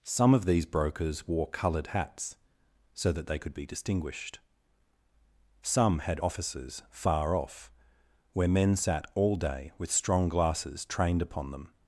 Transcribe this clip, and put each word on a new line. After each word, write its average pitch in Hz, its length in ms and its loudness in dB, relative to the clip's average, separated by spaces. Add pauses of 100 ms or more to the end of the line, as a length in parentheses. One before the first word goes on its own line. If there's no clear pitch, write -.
Some 123 300 6
of 113 120 4
these 87 200 4
brokers 78 600 -2
wore 80 200 0
coloured 82 400 -2
hats, - 480 -6 (580)
so - 180 0
that 76 160 -6
they 78 100 -2
could 76 160 -8
be 71 140 -10
distinguished; - 720 -6 (1200)
some 107 380 2
had 78 200 -2
offices 71 720 -6
far 78 460 0
off, - 380 -6 (600)
where 90 140 2
men 95 300 6
sat 82 300 -2 (100)
all 101 180 4
day 73 420 -4
with 87 140 -6
strong 92 380 2
glasses 80 560 0
trained 87 360 2
upon 71 300 -6
them. 69 220 -14 (140)